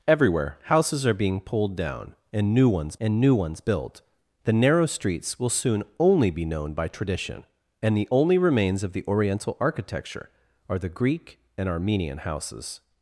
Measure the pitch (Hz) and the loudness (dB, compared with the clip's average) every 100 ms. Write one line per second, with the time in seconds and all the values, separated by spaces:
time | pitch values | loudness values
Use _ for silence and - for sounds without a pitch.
0 | - 156 120 82 71 - - 156 156 147 | 2 4 4 2 -2 -8 0 2 2 0
1 | 131 101 98 95 - 113 104 90 80 62 | 0 2 0 0 -4 -2 -2 -2 -6 -6
2 | 52 - _ 107 104 117 131 90 76 - | -14 -18 _ -2 2 6 6 4 -2 -4
3 | 110 107 135 120 80 80 - 90 60 - | -2 2 4 4 0 -4 -2 -2 -4 -14
4 | _ _ _ _ - 113 127 165 160 - | _ _ _ _ 0 4 4 4 2 -2
5 | 104 85 - - 123 - 131 104 - - | -4 -4 -8 -4 -2 0 0 -2 -4 2
6 | 175 196 104 80 80 80 76 76 82 - | 4 4 2 0 -4 -4 -4 -4 -6 -6
7 | 98 90 - - - _ _ _ 113 104 | -4 -4 -6 -12 -18 _ _ _ 0 0
8 | 107 127 160 180 180 123 95 95 98 95 | 2 2 4 2 4 2 2 0 -4 -6
9 | - 101 104 101 - - 135 139 101 76 | -2 0 0 -2 -4 -4 -4 -4 -8 -10
10 | - - - _ _ _ - 95 92 - | -10 -16 -16 _ _ _ -6 -6 -6 -2
11 | 123 165 - - _ - 95 82 95 104 | -2 -2 -8 -20 _ -6 -4 -2 0 -2
12 | 80 67 87 76 - 55 - - _ _ | -2 -6 -8 -8 -8 -12 -14 -16 _ _